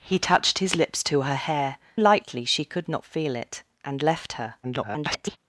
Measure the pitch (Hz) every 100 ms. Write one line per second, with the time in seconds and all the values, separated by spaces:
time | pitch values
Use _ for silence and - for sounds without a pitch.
0 | - 190 - 180 - - 185 170 156 -
1 | - 147 135 135 - 151 135 135 _ -
2 | 208 208 - - 120 - 151 180 165 156
3 | - 160 151 120 - - _ _ 143 139
4 | 151 165 - - 117 - 127 127 - 107
5 | 147 - - -